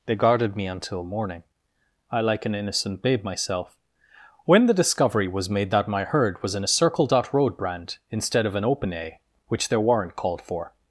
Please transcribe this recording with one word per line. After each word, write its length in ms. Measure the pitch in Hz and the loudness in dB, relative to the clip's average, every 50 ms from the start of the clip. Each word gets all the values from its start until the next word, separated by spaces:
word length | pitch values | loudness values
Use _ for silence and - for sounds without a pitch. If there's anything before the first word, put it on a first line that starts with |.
| _ | _
They 80 | - 113 | -4 0
guarded 400 | 98 - 113 120 117 120 107 98 | 2 4 4 4 4 0 -2 -2
me 120 | 104 98 | -4 -6
until 360 | 92 92 92 - - 104 92 87 | -6 -6 -8 -8 -8 -8 -6 -6
morning, 400 | 87 101 110 110 95 87 85 _ _ _ _ _ _ _ _ _ _ _ _ _ _ | -6 -6 -6 -6 -6 -8 -12 _ _ _ _ _ _ _ _ _ _ _ _ _ _
I 120 | - 117 | -4 -2
like 240 | 113 113 110 107 - | 0 0 0 -2 -2
an 100 | 113 107 | -4 -4
innocent 480 | 104 104 101 - - - 104 95 92 - | -4 -4 -4 -4 -4 -4 -4 -6 -2 0
babe 200 | 127 131 117 95 | 0 0 0 -2
myself, 540 | 98 90 - - - 95 90 90 - _ _ _ _ _ _ _ _ _ - - - _ _ _ | -6 -6 -6 -4 -4 -4 -4 -4 -8 _ _ _ _ _ _ _ _ _ -20 -20 -20 _ _ _
when 200 | - 170 214 247 | 6 6 8 8
the 80 | 240 220 | 6 4
discovery 540 | 180 165 - - - 143 120 - 107 98 | 4 2 2 2 2 2 4 4 2 0
was 220 | 92 92 98 92 92 | 0 -2 -4 -2 -2
made 200 | 101 101 101 95 | 0 -2 0 2
that 160 | 107 104 104 | 2 0 0
my 160 | - 101 98 98 | 0 -2 -4 -2
herd 380 | - - 151 123 104 87 - | 0 2 2 2 2 0 -4
was 140 | - 98 92 | -6 -4 -4
in 80 | 101 98 | -4 -2
a 40 | |
'Circle 380 | - - - 165 165 - - 156 | -2 2 2 2 2 2 0 2
Dot' 260 | 123 135 123 117 - | 4 2 2 2 2
road 240 | - 139 143 120 - | 0 2 2 2 0
brand 440 | - 98 90 87 87 87 - - _ _ _ | -2 -6 -6 -6 -6 -10 -14 -16 _ _ _
instead 380 | - 110 - - - 120 107 | -6 -4 -4 0 0 0 0
of 80 | 107 92 | 0 -2
an 100 | 101 101 | 0 0
'Open 260 | 123 139 - - 95 87 | 0 0 0 -2 -6 -6
A,' 260 | 82 82 82 - _ _ _ _ _ _ | -6 -10 -10 -14 _ _ _ _ _ _
which 220 | _ 117 104 - - | _ -4 -4 -2 0
their 100 | 123 110 | 0 2
warrant 360 | 107 117 123 110 95 85 - | 4 4 2 2 0 -4 -8
called 260 | - - 92 87 82 | -6 -4 -4 -4 -6
for. 320 | - - 92 85 82 - _ _ _ _ | -8 -8 -6 -6 -6 -10 _ _ _ _